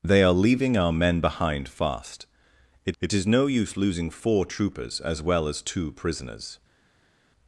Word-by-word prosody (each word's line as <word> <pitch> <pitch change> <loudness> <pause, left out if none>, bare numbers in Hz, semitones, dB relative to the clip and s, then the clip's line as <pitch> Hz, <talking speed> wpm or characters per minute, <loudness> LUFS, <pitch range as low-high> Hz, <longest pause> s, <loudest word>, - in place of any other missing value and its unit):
They 100 -1 +6
are 90 -1 +6
leaving 125 +6 +3
our 85 -4 +3
men 85 +1 +2
behind 80 -4 -1
fast. - - -5 0.6
It - - -4
it - - -2
is 100 -1 +1
no 125 +5 +5
use 120 -10 -1
losing 90 -4 -1
four 100 +1 0
troopers 100 -3 -4
as 80 -1 -5
well 85 -1 +1
as 75 - -4
two 80 -7 -5
prisoners." 65 -2 -8
90 Hz, 160 wpm, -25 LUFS, 80-105 Hz, 0.6 s, They